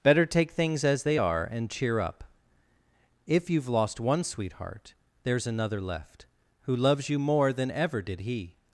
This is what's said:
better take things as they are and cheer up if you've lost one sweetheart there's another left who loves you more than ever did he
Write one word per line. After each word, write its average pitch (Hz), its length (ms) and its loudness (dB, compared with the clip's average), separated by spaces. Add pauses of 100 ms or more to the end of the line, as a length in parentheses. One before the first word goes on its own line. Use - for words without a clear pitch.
better 147 220 6
take 165 260 0
things 160 320 0
as 139 200 2
they 151 160 2
are 85 260 2
and 113 260 -4
cheer 117 300 0
up 82 240 -4 (1040)
if 175 220 0
you've 147 180 0
lost 113 320 0
one 143 240 0
sweetheart 92 720 -8 (300)
there's 123 220 0
another 110 360 -2
left 87 440 -8 (360)
who 127 140 -2
loves 135 340 2
you 147 100 0
more 143 320 2
than 131 180 -2
ever 147 320 -2
did 95 200 -8
he 104 320 -6 (200)